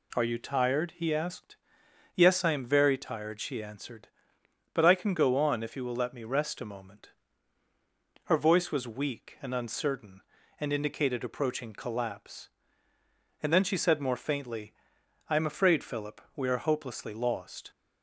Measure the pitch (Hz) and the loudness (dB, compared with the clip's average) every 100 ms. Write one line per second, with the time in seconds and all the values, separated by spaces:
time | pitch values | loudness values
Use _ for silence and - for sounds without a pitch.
0 | _ - 117 117 - 139 127 139 170 - | _ -2 -2 -4 -4 0 2 0 -2 -4
1 | 165 151 175 - _ - _ _ _ _ | -2 -2 -4 -8 _ -20 _ _ _ _
2 | _ - 175 180 170 147 123 143 143 135 | _ 6 6 6 0 0 2 4 4 2
3 | - 113 107 107 - 123 107 104 - 113 | -4 -8 -8 -8 -8 -6 -8 -12 -14 -16
4 | - _ _ _ _ _ _ - 160 190 | -18 _ _ _ _ _ _ 4 6 6
5 | 208 170 139 131 151 117 113 139 123 120 | 2 2 4 4 2 0 -4 -6 -4 -2
6 | 123 127 113 135 151 - 110 101 95 104 | -4 -6 -4 -2 -2 -8 -10 -10 -16 -20
7 | - _ _ _ _ _ _ _ _ _ | -20 _ _ _ _ _ _ _ _ _
8 | _ _ - 156 151 175 175 147 123 113 | _ _ 0 4 6 4 2 -4 -4 -6
9 | 143 117 - - 131 127 120 - 147 135 | -6 -6 -14 -12 -6 -4 -4 -4 -2 -4
10 | 104 95 _ _ _ _ 147 143 147 - | -10 -20 _ _ _ _ -4 -2 -2 0
11 | 143 120 117 - 135 - 117 107 123 117 | 0 0 -6 -4 -4 -4 -10 -8 -4 -2
12 | 117 104 - - - _ _ _ _ _ | -4 -6 -14 -18 -18 _ _ _ _ _
13 | _ _ _ _ 147 170 190 180 - 143 | _ _ _ _ 2 2 2 0 2 2
14 | 135 123 - 143 123 117 104 _ _ _ | 0 -2 -2 -4 -4 -8 -8 _ _ _
15 | _ _ _ 151 156 - 185 160 - 120 | _ _ _ 0 0 2 4 4 0 -6
16 | 104 - - - 127 127 - 156 139 - | -6 -14 -16 -4 0 2 2 0 -2 -8
17 | 120 107 123 104 87 - - _ _ _ | -8 -2 0 0 -6 -16 -16 _ _ _